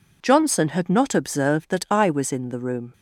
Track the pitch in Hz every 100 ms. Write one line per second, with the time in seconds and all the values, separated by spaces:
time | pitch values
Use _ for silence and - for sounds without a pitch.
0 | _ _ - 277 311 - 156 185 175 196
1 | 269 185 135 143 139 151 - 185 - 208
2 | 202 143 135 131 123 123 123 123 120 _